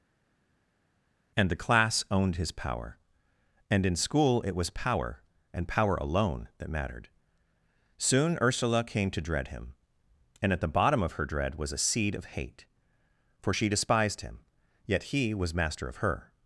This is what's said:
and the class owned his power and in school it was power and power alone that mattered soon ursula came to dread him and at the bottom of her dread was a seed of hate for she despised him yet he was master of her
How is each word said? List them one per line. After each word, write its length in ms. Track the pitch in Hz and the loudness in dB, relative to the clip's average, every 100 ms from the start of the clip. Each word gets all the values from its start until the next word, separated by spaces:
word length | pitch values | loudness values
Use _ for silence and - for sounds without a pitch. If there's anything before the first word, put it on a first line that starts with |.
| _ _ _ _ _ _ _ _ _ _ _ _ _ - | _ _ _ _ _ _ _ _ _ _ _ _ _ 2
and 140 | 95 | 2
the 60 | 85 | 0
class 480 | - 117 110 - - | 4 4 4 0 0
owned 260 | 95 95 85 | 2 2 0
his 160 | 82 | -4
power 460 | - 69 58 57 - _ _ _ _ _ _ _ | -6 -6 -6 -8 -14 _ _ _ _ _ _ _
and 140 | 101 | 2
in 120 | 95 85 | 2 0
school 460 | - 147 143 120 | 0 4 4 4
it 120 | 98 | 0
was 160 | 87 87 | -2 -4
power 520 | - 127 104 60 - _ _ _ | -4 -2 -2 -2 -8 _ _ _
and 140 | 87 85 | -8 -2
power 300 | - 107 87 | 0 2 0
alone 520 | 71 85 107 62 - _ | 0 0 0 -2 -10 _
that 120 | - | -6
mattered 380 | 76 64 60 - _ _ _ _ _ _ _ _ _ | -6 -6 -10 -16 _ _ _ _ _ _ _ _ _
soon 400 | - 131 160 170 | 2 2 2 2
ursula 440 | 120 - 120 117 | 2 2 0 0
came 260 | 117 110 95 | 0 0 0
to 120 | 90 | -2
dread 260 | 78 76 64 | -2 -2 -4
him 260 | 58 60 - _ _ _ _ _ _ | -10 -14 -18 _ _ _ _ _ _
and 100 | 98 | 0
at 80 | 87 | 2
the 80 | 80 | 2
bottom 340 | 92 117 143 | 2 4 2
of 120 | 85 | 0
her 120 | - 76 | -2 -4
dread 300 | 73 67 65 | -2 -4 -4
was 160 | 73 | -6
a 60 | 73 | -2
seed 360 | - 120 104 | -2 0 -2
of 120 | - - | -4 -8
hate 400 | - 64 - - _ _ _ _ _ _ _ | -10 -10 -12 -20 _ _ _ _ _ _ _
for 120 | - | -2
she 200 | 95 110 | 2 2
despised 520 | 101 - 113 107 - | 0 2 2 2 -2
him 180 | 57 55 _ _ _ _ - | -12 -14 _ _ _ _ -2
yet 180 | 92 | -2
he 300 | - 143 117 | 0 -2 0
was 200 | 107 87 | 0 -2
master 340 | 87 78 - 64 | 0 -2 -2 -10
of 100 | - | -2
her 340 | 101 71 - _ | -2 -2 -8 _